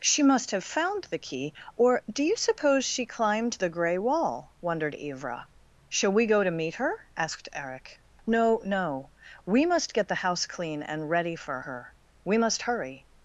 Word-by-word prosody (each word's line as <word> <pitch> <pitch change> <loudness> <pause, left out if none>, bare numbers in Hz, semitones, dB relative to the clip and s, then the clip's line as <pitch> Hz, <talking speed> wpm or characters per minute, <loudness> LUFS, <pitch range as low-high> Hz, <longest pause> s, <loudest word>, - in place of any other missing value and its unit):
"She 300 - +6
must 265 -3 +5
have 195 -3 -2
found 360 - -1
the 165 - -3
key, 140 +2 -7 0.2
or 245 +1 +5
do 280 +7 -1
you 370 +9 +3
suppose 295 - +3
she 250 - 0
climbed 225 +1 0
the 185 - +1
gray 170 +1 0
wall?" 260 - -1
wondered 165 -3 -2
Ivra. 145 -2 -8 0.4
"Shall 205 -4 +2
we 225 +3 +5
go 215 -2 +5
to 185 -2 +2
meet 165 0 -3
her?" 305 - -3
asked 160 -1 -4
Eric. 130 -2 -11 0.3
"No, 230 0 +4
no. 180 -9 -3 0.3
We 240 - +4
must 340 -2 +2
get 215 -4 +1
the 185 - -1
house 180 -1 0
clean 155 -4 -6
and 155 0 -6
ready 170 0 +1
for 130 -5 -7
her. 125 -3 -11 0.3
We 205 +4 +3
must 225 -1 +2
hurry." 135 - -4
195 Hz, 180 wpm, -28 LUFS, 160-240 Hz, 0.4 s, She